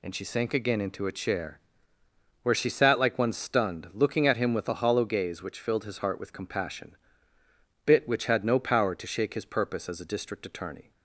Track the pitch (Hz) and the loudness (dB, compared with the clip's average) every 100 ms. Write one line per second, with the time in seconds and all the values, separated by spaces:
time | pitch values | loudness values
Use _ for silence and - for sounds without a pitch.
0 | 98 - 98 120 120 135 120 110 98 - | -8 -8 -4 -2 0 0 0 0 -2 -2
1 | 98 - - 95 78 - _ _ _ _ | -4 -2 -2 -2 -4 -12 _ _ _ _
2 | _ _ _ _ 123 113 120 - 139 127 | _ _ _ _ 0 0 0 4 6 6
3 | 127 - 117 101 - 127 107 82 80 98 | 2 2 0 -2 0 0 0 -4 -10 0
4 | 139 160 143 113 120 117 113 110 120 120 | 2 4 2 2 2 0 -2 0 2 4
5 | 110 107 90 85 92 - - 110 104 95 | 2 0 -2 -4 -10 -6 -4 -2 -4 -4
6 | 98 92 - - 95 101 85 - - - | -4 -4 -10 -10 -6 -6 -6 -10 -16 -20
7 | _ _ _ _ _ _ _ _ - 151 | _ _ _ _ _ _ _ _ 4 4
8 | - 113 - 113 104 127 - 120 98 87 | 4 -4 0 0 2 0 4 2 2 -2
9 | - - 107 110 - 110 101 92 - 85 | -8 -4 -4 -4 -4 -2 -2 -4 -6 -10
10 | 85 101 - 104 - - 90 71 - _ | -6 -8 -6 -12 -12 -8 -10 -10 -18 _